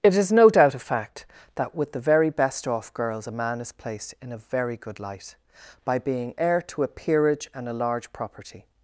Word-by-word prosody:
It 200 -2 +7
is 205 0 +2
no 225 0 +10
doubt 145 -9 +6
a 130 - -9
fact - - -6 0.3
that - - -5
with 145 -1 -3
the 130 - -6
very 155 +4 +4
best 135 -2 -1
off 115 -3 -4
girls 115 -1 -5
a - - -9
man 115 +1 -4
is 120 - -10
placed 110 -3 -10
in 125 -2 -13
a 115 - -10
very 120 +1 -4
good 110 -3 -13
light 100 -1 -12 0.5
by 125 0 0
being 125 -2 -5
heir 175 +1 +2
to 145 - -3
a - - -2
peerage 150 -2 0
and 125 -2 -10
a 120 - -6
large 120 -4 -3
property. - - -12
125 Hz, 215 wpm, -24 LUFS, 115-150 Hz, 0.5 s, no